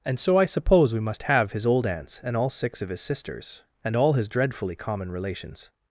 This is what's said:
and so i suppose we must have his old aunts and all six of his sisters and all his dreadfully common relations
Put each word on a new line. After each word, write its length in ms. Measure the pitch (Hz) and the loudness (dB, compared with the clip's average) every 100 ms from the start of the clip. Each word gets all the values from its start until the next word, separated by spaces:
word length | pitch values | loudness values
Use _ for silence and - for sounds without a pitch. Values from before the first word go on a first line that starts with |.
and 160 | - 127 | -4 -2
so 200 | - 185 | 4 4
i 60 | |
suppose 500 | 185 - - 185 135 | 4 2 6 6 6
we 40 | 113 | 2
must 240 | 110 107 | -2 -4
have 280 | - 139 104 | 2 2 2
his 160 | 107 117 | 0 2
old 180 | 127 | 2
aunts 340 | 113 85 - - | 2 -4 -8 -10
and 120 | 123 | -4
all 140 | 117 131 | -2 -2
six 320 | - 127 - | -2 -6 -6
of 80 | 92 | -6
his 120 | 90 | -4
sisters 640 | - 139 - 60 - - _ _ | -4 -4 -6 -10 -12 -18 _ _
and 120 | 113 | -4
all 180 | 117 147 | 2 2
his 160 | 135 107 | 2 0
dreadfully 460 | 123 135 - 95 | -2 -2 -2 -8
common 360 | 85 - 101 92 | -6 -6 -6 -6
relations 580 | 90 98 90 - - - _ _ | -6 -6 -8 -12 -16 -18 _ _